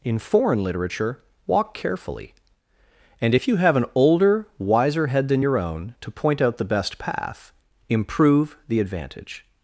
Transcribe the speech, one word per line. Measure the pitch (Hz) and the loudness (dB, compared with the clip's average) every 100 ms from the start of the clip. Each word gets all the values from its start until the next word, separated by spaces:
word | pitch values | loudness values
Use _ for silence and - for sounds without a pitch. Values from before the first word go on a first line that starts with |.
In | 120 113 | -2 -4
foreign | - 214 254 117 | 2 2 2 0
literature, | 95 87 90 - 110 135 _ _ | -2 -4 -6 -4 -6 -8 _ _
walk | - - - | -2 -2 -2
carefully, | - 180 185 - 58 50 _ _ _ _ _ _ _ _ _ | -6 -6 -6 -8 -12 -14 _ _ _ _ _ _ _ _ _
and | 117 | 0
if | 123 - | 0 2
you | 208 | 2
have | 180 135 | 4 2
an | 117 | 0
older, | 127 143 170 196 214 208 _ | 4 4 6 4 2 -4 _
wiser | 98 113 139 156 151 | 0 2 2 -2 -2
head | 135 135 | -2 0
than | 135 | 0
your | 139 127 | 2 0
own | 85 80 95 - | -2 -6 -10 -12
to | - | -16
point | - 151 147 | -4 -2 2
out | 127 117 | 0 0
the | |
best | 98 104 98 - | -2 -2 -2 -8
path, | - - - - - _ _ _ _ | -8 -8 -8 -12 -20 _ _ _ _
improve | 113 104 - 151 143 151 - - | -2 -2 2 4 4 0 -8 -4
the | 113 | -2
advantage. | 98 92 73 - - - _ _ | -2 -4 -8 -14 -16 -18 _ _